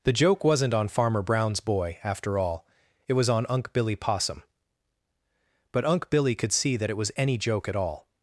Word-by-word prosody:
The 130 - +3
joke 175 +10 +4
wasn't 140 -5 +4
on 105 -2 +1
Farmer 115 -1 +1
Brown's 110 -1 0
boy, 95 -5 -2
after 100 0 -3
all; 90 -4 -2 0.4
it - - 0
was 130 -1 +3
on 115 0 +2
Unc' 125 -1 -2
Billy 110 -4 0
Possum. - - -2 1.3
But 125 - 0
Unc' 165 +3 0
Billy 140 -5 +3
could 115 -1 -3
see 135 -4 +3
that 110 -1 -2
it 105 - -4
was 105 -1 -2
any 135 -2 +1
joke 105 -2 -2
at - - -4
all. - - -4
115 Hz, 195 wpm, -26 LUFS, 105-130 Hz, 1.3 s, joke